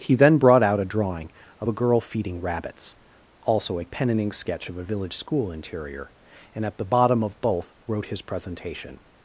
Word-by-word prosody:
He 135 - +3
then 145 +4 +8
brought 130 -2 +9
out 105 0 +3
a 100 - 0
drawing 95 -5 -3 0.3
of 110 - -2
a 115 - +1
Girl 120 +2 +3
feeding 100 -6 -6
rabbits," 85 -2 -4 0.5
also 90 - 0
a 85 - -6
pen 130 +2 -2
and 110 - +1
ink 105 -1 -2
sketch - - -4
of 90 - -11
a 90 - -8
village 95 -2 -5
school 135 - 0
interior, 75 -3 -10 0.4
and 110 0 -5
at 105 - -6
the 115 - -4
bottom 125 +2 +4
of 105 0 -6
both 85 - -2
wrote 105 -2 -4
his - - -5
presentation. - - -9
105 Hz, 200 wpm, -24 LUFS, 90-120 Hz, 0.5 s, brought